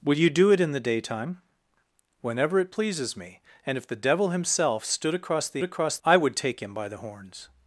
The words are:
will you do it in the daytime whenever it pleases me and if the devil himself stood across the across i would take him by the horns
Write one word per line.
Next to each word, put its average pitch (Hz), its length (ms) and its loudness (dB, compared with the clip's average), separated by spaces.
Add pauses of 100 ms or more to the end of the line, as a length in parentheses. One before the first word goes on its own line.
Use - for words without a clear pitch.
will 147 140 2
you 165 120 4
do 180 220 4
it 196 80 4
in 165 120 0
the 139 80 -4
daytime 117 600 -4 (800)
whenever 135 380 4
it 185 120 0
pleases 180 440 -4
me 90 260 -16 (240)
and 135 120 -2
if 123 80 -8
the - 100 -6
devil 160 340 2
himself 170 540 -2
stood - 300 -2
across 170 360 -4
the 143 140 -4
across 175 420 -4
i 170 140 8
would 135 180 2
take - 260 -6
him 101 120 -12
by 104 140 -8
the 101 100 -12
horns 101 500 -16 (200)